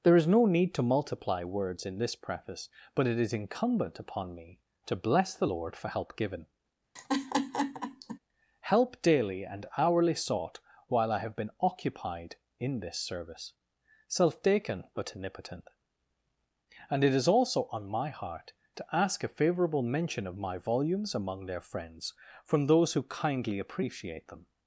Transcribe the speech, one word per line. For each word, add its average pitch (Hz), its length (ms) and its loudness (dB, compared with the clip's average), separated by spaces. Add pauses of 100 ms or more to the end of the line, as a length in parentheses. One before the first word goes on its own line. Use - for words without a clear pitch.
There 170 120 8
is 160 120 6
no 220 180 6
need 180 300 4
to 147 60 0
multiply 120 600 0
words 92 420 -4
in 95 120 -4
this 117 180 -2
preface, - 540 -10 (260)
but 135 120 2
it 117 120 0
is 113 140 0
incumbent 117 680 -2
upon 92 340 -6
me 85 260 -16 (280)
to 123 80 0
bless 123 400 2
the - 120 0
Lord 82 320 -4
for - 120 -10
help 98 300 -6
given, 95 320 -6 (2250)
help 240 400 2
daily 104 440 2
and 101 220 -10 (100)
hourly 170 380 4
sought 90 440 -4 (280)
while 113 240 2
I 104 80 0
have 110 160 -6
been 110 240 -6
occupied 87 760 -4 (220)
in 127 220 -4
this 85 180 -8
service; 82 540 -10 (540)
self - 360 2
taken 196 500 0
but - 220 -8
omnipotent 92 500 -12 (1200)
and 139 140 2
it 135 120 6
is 131 120 4
also 208 440 4
on 107 160 -8
my 117 220 -2
heart 87 440 -10 (220)
to - 180 -10
ask 190 300 0
a - 40 -4
favourable 160 560 2
mention 123 440 -2
of 90 100 -8
my 92 200 -4
volumes 156 580 0
among 95 300 -4
their 90 160 -6
friends 82 520 -10 (320)
from 147 220 2
those 160 260 6
who 139 100 0
kindly 123 560 -2
appreciate - 680 -6
them. - 200 -18 (200)